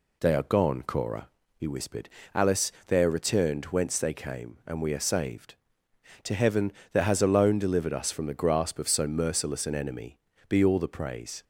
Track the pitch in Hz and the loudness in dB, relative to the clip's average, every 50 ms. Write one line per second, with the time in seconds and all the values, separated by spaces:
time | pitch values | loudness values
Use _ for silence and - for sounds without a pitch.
0 | _ _ _ _ - 85 78 71 71 _ - 101 92 76 65 64 64 - - 73 | _ _ _ _ 2 2 2 2 0 _ 2 2 4 2 0 -4 -6 -4 -4 -4
1 | 60 57 55 55 - _ _ _ _ _ _ _ 80 78 69 65 - - - - | -4 -4 -6 -10 -10 _ _ _ _ _ _ _ -6 -6 -6 -6 -10 -10 -12 -12
2 | 52 - - - - - _ 95 101 98 95 98 - - _ - - - 95 90 | -12 -12 -20 -20 -20 -6 _ 2 2 2 2 2 -2 -4 _ -12 -4 0 2 4
3 | 87 85 80 82 - - - 104 87 78 73 73 69 - 90 90 90 - - - | 4 4 2 0 -2 0 2 2 2 2 0 -4 -6 -2 0 0 0 0 -2 -2
4 | - 80 73 - - 71 65 62 60 58 58 _ _ - 82 80 80 78 73 69 | -2 -4 -4 -6 -10 -10 -10 -10 -12 -14 -16 _ _ -10 -6 -4 -2 -2 -2 -2
5 | - - 104 92 76 64 58 53 - - - _ _ _ _ _ _ _ _ _ | -2 -2 0 0 -2 -4 -8 -12 -18 -20 -20 _ _ _ _ _ _ _ _ _
6 | _ - - - _ - 107 98 120 113 104 107 101 98 - - - _ _ 101 | _ -20 -20 -16 _ -6 0 2 4 4 4 2 0 0 -4 -10 -20 _ _ 0
7 | 90 107 101 90 101 95 98 101 101 104 104 104 98 92 92 87 80 80 69 67 | 2 2 2 4 4 4 6 6 6 6 4 2 0 0 0 0 0 -2 -6 -4
8 | 67 - - - 80 76 71 - 87 85 78 78 82 - - - 76 - - - | -6 -6 -6 -6 -6 -6 -6 -2 0 2 2 2 0 -2 -6 -8 -2 -2 0 0
9 | 78 73 76 78 82 82 78 - - 76 71 - - 78 76 73 71 69 64 62 | 0 -2 -2 -2 -2 -2 -2 -4 -4 -4 -6 -6 -6 -4 -4 -4 -4 -6 -6 -8
10 | 57 60 - _ _ _ _ _ _ _ 101 98 98 95 95 92 85 - - - | -12 -14 -18 _ _ _ _ _ _ _ 2 4 6 6 4 2 0 -4 -6 -8
11 | 80 67 62 58 58 - - - _ | -8 -8 -8 -10 -12 -14 -14 -14 _